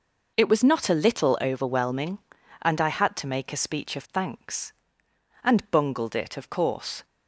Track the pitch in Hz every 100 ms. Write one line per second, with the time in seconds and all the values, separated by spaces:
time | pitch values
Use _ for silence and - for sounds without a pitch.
0 | _ _ _ - 226 220 254 311 - 160
1 | 170 - 156 - 135 131 131 127 123 127
2 | 156 196 _ - _ - 170 156 156 -
3 | 202 - 135 131 - 147 - 151 - 143
4 | - 190 185 - - - - _ _ _
5 | _ _ _ _ - 233 - 156 143 123
6 | 113 117 - - - - 156 - - -
7 | - _